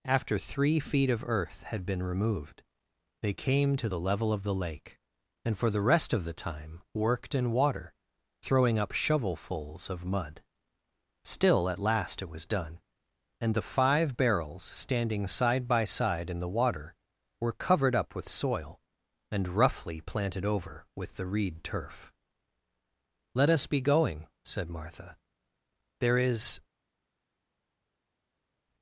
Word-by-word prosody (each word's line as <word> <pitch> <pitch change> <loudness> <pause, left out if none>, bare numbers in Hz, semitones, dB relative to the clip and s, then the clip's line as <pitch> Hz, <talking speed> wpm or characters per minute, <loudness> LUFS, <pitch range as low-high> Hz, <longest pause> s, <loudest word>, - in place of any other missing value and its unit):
After 130 0 +1
three 145 +3 +1
feet 135 -2 +1
of 120 0 -1
earth 110 -8 -3
had 105 -5 -6
been 95 -1 -3
removed, 90 -3 -3 0.6
they 105 - -1
came 140 +5 +2
to 125 -4 -2
the 95 -6 -2
level 100 +5 0
of 105 -2 -2
the 100 -1 -1
lake, 85 -5 -7 0.4
and 110 -3 -1
for 115 +2 +1
the 105 0 0
rest 155 +10 +5
of 110 -6 +1
the 85 0 -6
time 80 +1 -8
worked 115 +3 -1
in 125 -3 +1
water, 120 - 0 0.5
throwing 125 -4 +3
up 105 -1 -1
shovelfuls 90 - -1
of 90 -2 -7
mud. 90 -5 -4 0.8
Still 85 - +4
at 90 0 -3
last 105 -2 0
it 95 - -8
was 80 0 -7
done, 85 -5 -4 0.6
and 115 -2 0
the 110 - +1
five 140 +4 +2
barrels 105 - 0
standing 115 -5 -1
side 120 +6 +4
by 120 -2 +3
side 85 -4 +4
in 90 - -4
the 90 0 -4
water 120 +5 -1 0.4
were 115 0 -1
covered 135 -7 +3
up 110 - -1
with - - -8
soil - - -1 0.5
and 100 -3 -1
roughly 90 -5 +1
planted 95 +3 -4
over 105 -3 -3
with - - -9
the 95 - -4
reed 95 -4 -3
turf. - - -8 1.2
"Let 140 +4 +4
us 165 -4 +6
be 145 -2 0
going," 145 - +2 0.2
said 85 - -3
Martha. 85 0 -12 0.8
"There 120 +1 +3
is 125 -3 +2
105 Hz, 145 wpm, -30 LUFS, 90-125 Hz, 1.2 s, us